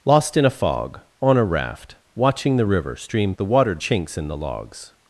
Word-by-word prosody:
Lost 150 +2 +4
in 150 -3 +5
a - - +7
fog, 130 0 -3 0.2
on 135 -1 +5
a 120 - +4
raft, 80 -10 -5 0.2
watching 135 +2 +2
the 115 - +2
river 95 -9 -1
stream 100 -4 -3
the 100 - -4
water'd 105 -7 +2
chinks - - -3
in 75 - -6
the 75 - -7
logs. 75 -1 -10
115 Hz, 200 wpm, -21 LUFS, 90-135 Hz, 0.2 s, a